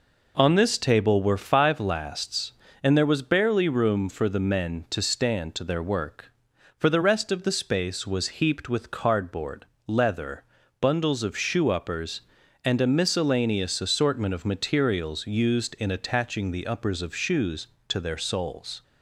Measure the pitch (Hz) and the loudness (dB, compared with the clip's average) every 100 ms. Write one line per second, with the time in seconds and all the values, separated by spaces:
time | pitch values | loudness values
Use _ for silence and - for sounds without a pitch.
0 | _ _ _ - 139 175 226 - - 113 | _ _ _ 4 6 6 4 2 4 4
1 | 104 101 98 98 - 139 147 147 101 80 | 4 2 2 0 2 4 4 2 -2 -2
2 | 73 - - - - _ - - 139 147 | -6 -10 -8 -8 -10 _ -20 -2 2 4
3 | 151 147 131 180 220 208 180 123 113 101 | 4 0 2 2 4 2 2 4 4 2
4 | 98 - 107 98 98 98 87 85 - - | 0 -2 -2 0 0 0 -2 -6 -4 -4
5 | - - 123 107 80 - 87 85 87 98 | -2 -2 0 0 -4 -8 -4 -4 -2 -2
6 | 76 - - _ _ _ - _ 156 165 | -4 -10 -20 _ _ _ -20 _ 2 4
7 | 185 214 - 185 190 - - 98 90 92 | 2 2 -2 -2 -2 -4 -2 -2 -2 -6
8 | 95 95 - - 156 147 - 120 - - | -4 -2 -4 0 0 0 -4 -4 -4 -2
9 | 117 107 87 82 73 - - _ - 113 | 0 0 -2 -8 -8 -10 -18 _ -2 2
10 | 120 85 71 69 _ _ _ _ 131 165 | 2 0 -8 -12 _ _ _ _ 2 2
11 | 160 131 107 - - 180 143 87 - 82 | 0 0 -2 -2 -2 0 2 0 -2 -6
12 | 82 - _ _ _ _ 127 123 127 147 | -6 -10 _ _ _ _ 0 2 4 2
13 | 180 175 151 127 117 101 90 - 92 - | 2 0 2 2 2 0 -2 -4 -4 0
14 | 147 135 101 92 101 98 - 147 135 95 | 0 0 -2 -2 -2 -4 -2 0 2 0
15 | 80 78 - 104 117 120 117 - 101 92 | -4 -8 -4 0 2 0 -4 -4 -4 -4
16 | - 123 120 - 98 90 - 117 107 87 | -2 -2 -2 -4 -4 -4 -6 -4 -4 -4
17 | 87 - - 175 95 78 - _ _ 101 | -6 -6 -2 0 0 -4 -12 _ _ -4
18 | 85 78 - 98 85 - - - _ _ | -4 -4 -4 -4 -4 -8 -14 -14 _ _